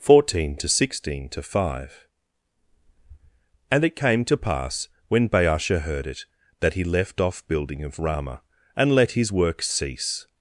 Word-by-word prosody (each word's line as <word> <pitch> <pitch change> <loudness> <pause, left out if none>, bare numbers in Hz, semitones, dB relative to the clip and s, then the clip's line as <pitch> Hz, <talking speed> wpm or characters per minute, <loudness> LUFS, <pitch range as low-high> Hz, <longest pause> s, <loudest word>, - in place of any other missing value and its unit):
Fourteen 85 - +6
to 70 - -6
sixteen 70 -3 0
to - - -9
five 65 0 -4 1.6
And 140 +4 +4
it 165 0 +1
came 120 -3 +2
to 145 +4 +2
pass, 65 - -4 0.2
when 115 +1 +4
Baasha 85 -1 +2
heard 75 -4 -5
it, - - -9 0.4
that - - +2
he 95 -1 -3
left 90 +3 -2
off 90 -1 -1
building 75 -2 -4
of 75 - -10
Ramah, 75 -6 -4 0.4
and 135 +1 +4
let 125 -2 +4
his 115 -3 +1
work 90 -3 0
cease. 65 -3 -2
85 Hz, 150 wpm, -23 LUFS, 75-115 Hz, 1.6 s, Fourteen